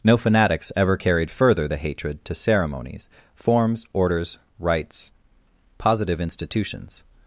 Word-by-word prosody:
No 115 +2 +7
fanatics 110 -8 +3
ever 95 0 +3
carried 85 -4 +1
further 85 -13 +3
the - - -3
hatred 75 0 -7
to - - -7
ceremonies 85 - 0 0.3
forms, 115 -1 +1
orders, 90 -3 -1 0.2
rites, 85 -3 -2 0.7
positive 105 -6 +1
institutions. 85 -1 -5
95 Hz, 115 wpm, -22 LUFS, 85-110 Hz, 0.7 s, No